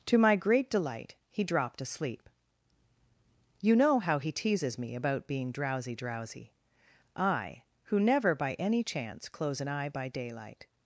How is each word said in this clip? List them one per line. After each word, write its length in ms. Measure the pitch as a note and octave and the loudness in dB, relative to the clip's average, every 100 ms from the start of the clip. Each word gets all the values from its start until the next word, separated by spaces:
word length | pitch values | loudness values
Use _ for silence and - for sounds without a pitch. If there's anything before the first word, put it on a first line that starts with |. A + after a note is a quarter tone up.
| - | 4
To 100 | A#3 | 6
my 180 | A3 | 6
great 340 | G#3 G3 B3 C4 | 4 4 2 4
delight, 460 | G#3+ D3+ A2+ - - _ | 0 0 -6 -12 -20 _
he 140 | - | -4
dropped 380 | F3+ E3 B2 - | 0 0 -2 -6
asleep. 460 | C3 - C#3+ G#2+ _ _ _ _ _ _ _ _ _ _ _ _ _ _ | -10 -4 -6 -6 _ _ _ _ _ _ _ _ _ _ _ _ _ _
(You 140 | G#3 | 4
know 240 | A3+ D4 C4 | 6 6 4
how 180 | E3+ D3 | 2 0
he 140 | D3+ | 0
teases 460 | - A3 G3+ C3+ A#2 | -2 0 0 0 -4
me 180 | A#2 | -8
about 320 | A#2+ C#3 C#3 - | -4 -2 -2 -4
being 240 | C#3 B2+ | -4 -4
drowsy 440 | B2 C#3 C3 B2 | -4 -4 -4 -6
drowsy; 560 | A#2 B2 A#2 A2+ B2+ A#2 _ _ _ _ _ _ | -8 -6 -8 -8 -14 -18 _ _ _ _ _ _
I, 480 | - F#3+ C#3+ F#2 - _ _ | -2 0 0 -4 -12 _ _
who 160 | - G3+ | 0 2
never, 340 | G#3+ C#4 G#3+ | 4 4 2
by 200 | D3 C#3 | 2 -2
any 300 | - F#3+ A#3 | -2 0 0
chance, 460 | A3+ D#3 A2+ - - | 0 -6 -6 -10 -16
close 320 | - D3+ C#3 | -6 -4 -2
an 60 | C#3+ | -4
eye 220 | C#3+ C#3+ | -4 -4
by 200 | C3+ C3 | -6 -6
daylight.) 560 | C3 A#2+ A#2 G#2+ - - _ | -8 -8 -10 -14 -16 -20 _